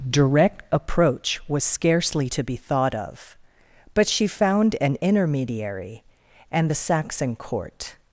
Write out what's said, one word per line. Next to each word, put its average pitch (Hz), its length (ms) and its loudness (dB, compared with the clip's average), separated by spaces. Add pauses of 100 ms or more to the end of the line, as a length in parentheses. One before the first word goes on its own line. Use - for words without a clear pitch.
Direct 143 600 4
approach - 760 0
was 147 160 -2
scarcely 165 680 0
to 131 160 -4
be 123 120 -4
thought 131 380 0
of, - 420 -12 (580)
but 214 120 4
she - 200 0
found 208 540 2
an 139 200 2
intermediary 117 1040 -2 (480)
and 160 180 2
the 151 60 0
Saxon 151 640 -2
court. - 600 -8 (160)